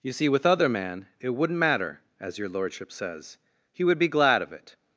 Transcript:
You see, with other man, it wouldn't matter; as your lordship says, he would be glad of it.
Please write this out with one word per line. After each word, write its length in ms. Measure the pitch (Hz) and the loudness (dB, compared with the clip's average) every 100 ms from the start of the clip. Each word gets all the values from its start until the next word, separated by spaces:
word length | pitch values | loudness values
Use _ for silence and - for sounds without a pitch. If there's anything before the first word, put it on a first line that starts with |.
You 80 | 131 | -8
see, 200 | 120 147 | -2 2
with 160 | 135 | 4
other 240 | 175 180 147 | 4 4 4
man, 380 | 107 92 92 98 _ | 2 -4 -8 -14 _
it 120 | 127 | -6
wouldn't 280 | 123 160 170 | -2 -2 2
matter; 420 | 160 123 85 78 _ _ | 2 2 -2 -8 _ _
as 200 | 95 92 | -12 -8
your 100 | 101 | -6
lordship 420 | 95 95 - 95 | -4 -4 -6 -14
says, 460 | - 95 80 76 - _ _ _ | -10 -8 -8 -16 -20 _ _ _
he 100 | - | -2
would 140 | 180 165 | 0 2
be 100 | 170 | 2
glad 340 | 151 139 113 | 4 4 4
of 100 | 80 | 0
it. 240 | 78 - _ _ | -10 -20 _ _